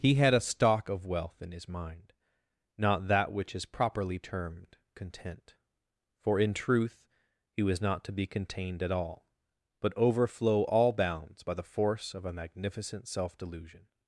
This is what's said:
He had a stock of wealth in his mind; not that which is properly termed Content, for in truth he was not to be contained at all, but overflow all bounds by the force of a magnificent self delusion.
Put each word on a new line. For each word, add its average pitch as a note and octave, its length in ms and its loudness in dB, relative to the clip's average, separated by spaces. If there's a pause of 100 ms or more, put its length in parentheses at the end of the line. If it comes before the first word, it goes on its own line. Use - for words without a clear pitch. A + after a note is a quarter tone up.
He C#3 140 6
had C#3 180 6
a A#2+ 80 6
stock A2 480 2
of F#2+ 160 -4
wealth E2+ 380 -4
in F2+ 80 -12
his F2 180 -14
mind; E2+ 420 -10 (640)
not G2+ 320 2
that G2+ 240 2
which G2+ 220 -6
is F#2 140 -8
properly G2 500 -2
termed F2 600 -10 (180)
Content, - 580 -12 (680)
for G#2 200 2
in G#2 160 2
truth A#2 520 0 (440)
he - 100 -4
was F#2+ 200 2
not F#2+ 240 -2
to - 60 -8
be G2 140 -2
contained F#2 560 -6
at F2+ 100 -2
all, F2 360 -4 (520)
but G#2 160 -2
overflow A2+ 680 2
all A#2+ 280 4
bounds F2 520 -4
by F2+ 120 -6
the F2 100 -6
force G#2+ 500 -2
of F#2+ 100 -10
a F#2 80 -6
magnificent F#2 760 -8
self F2+ 280 -6
delusion. E2 520 -12 (180)